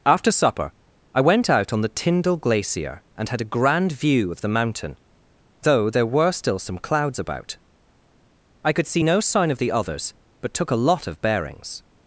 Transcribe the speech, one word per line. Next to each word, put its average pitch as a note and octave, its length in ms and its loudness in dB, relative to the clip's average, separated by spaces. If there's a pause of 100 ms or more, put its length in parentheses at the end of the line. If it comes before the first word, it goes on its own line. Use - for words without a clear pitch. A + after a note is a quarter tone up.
After E3+ 260 4
supper F#2 420 0 (400)
I C3 80 4
went G3 280 4
out A2+ 220 2
on A2 100 0
the A2 80 -2
Tyndall F3 480 0
Glacier G2 640 -2 (120)
and A2 140 -6
had G#2+ 120 -4
a A2+ 40 -2
grand C#3+ 460 2
view C3 400 2
of E2+ 100 -10
the G#2+ 60 -4
mountain, G#2+ 500 -2 (640)
though A2 280 4
there A#2+ 160 2
were D3+ 260 2
still G2+ 260 -2
some F#2 200 -8
clouds D3 400 -2
about. D2+ 400 -8 (1040)
I D#3 80 2
could D#3 140 0
see - 160 0
no E3 200 4
sign F#3 300 2
of C3 80 0
the A#2 140 0
others, F2 420 -4 (280)
but - 120 -6
took - 160 -4
a B2 60 2
lot D3 320 2
of D#2+ 140 -8
bearings. - 600 -4 (240)